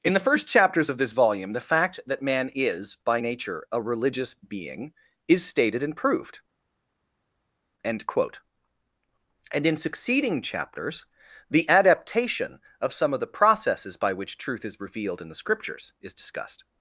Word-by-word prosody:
In 170 - +3
the 195 - +5
first 275 +8 +3
chapters 165 -5 +5
of 140 -3 -3
this 135 -4 0
volume 105 -3 +2
the 125 - -4
fact 165 +7 +1
that 135 +1 -4
man 130 -1 0
is, 105 -6 -2
by 115 0 +2
nature, 120 +1 -5
a 120 - -1
religious 125 +3 -2
being, 105 - -12 0.3
is 175 +1 +6
stated 120 -6 +2
and 150 +1 -4
proved; 270 +1 -2 1.4
end - - -4
quote - - -2 1.1
and 150 - 0
in 165 -1 +4
succeeding 240 - 0
chapters - - -6 0.4
the 160 +2 +3
adaptation 220 - +4 0.2
of - - -2
some - - +1
of - - -2
the 465 - -3
processes 215 - +3
by 100 - 0
which 95 +1 -8
truth - - -7
is - - -9
revealed 100 -2 -7
in 85 - -14
the 80 - -16
Scriptures - - -4
is - - -13
discussed. - - -8
135 Hz, 155 wpm, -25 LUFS, 115-185 Hz, 1.4 s, is